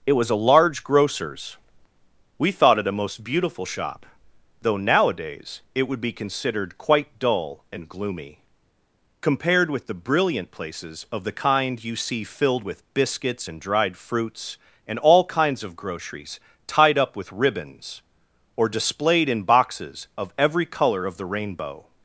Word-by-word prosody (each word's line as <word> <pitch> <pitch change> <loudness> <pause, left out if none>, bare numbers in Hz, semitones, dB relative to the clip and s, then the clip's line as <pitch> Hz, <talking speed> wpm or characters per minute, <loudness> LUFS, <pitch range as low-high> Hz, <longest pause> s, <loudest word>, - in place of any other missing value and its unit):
It 140 - +3
was 120 -3 +1
a - - +3
large 140 +9 +5
grocer's. 145 0 0 0.8
We - - +2
thought - - +6
it - - -3
a 100 +1 -2
most 100 +2 -6
beautiful 145 - -3
shop, - - -7 0.6
though 110 -3 0
nowadays 100 - +1
it 130 0 -1
would 135 -3 -4
be 120 -1 -4
considered 100 -2 -5
quite 150 -7 +1
dull - - -2
and 85 - -12
gloomy, 90 -5 -9 0.8
compared 170 +4 +2
with 135 -4 -5
the 110 - -6
brilliant 140 - -1
places 80 0 -11
of - - -6
the - - -5
kind 130 -4 0
you 115 0 -6
see 115 -1 -3
filled 125 +2 -1
with - - -10
biscuits 130 -5 -2
and 80 -1 -12
dried 95 +1 0
fruits 115 +1 -6 0.3
and 110 +1 -6
all 165 +6 +8
kinds 155 -9 0
of 90 -5 -12
groceries - - -10 0.3
tied 155 -1 +6
up 135 -5 +1
with 95 -2 -10
ribbons, 95 - -3 0.5
or 115 - +2
displayed 145 +8 +2
in 110 -5 -2
boxes 125 +5 +2
of - - -7
every 155 +5 +2
colour 90 -10 0
of 95 -3 -6
the 100 - -8
rainbow. 100 -7 -7
120 Hz, 155 wpm, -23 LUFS, 100-145 Hz, 0.8 s, all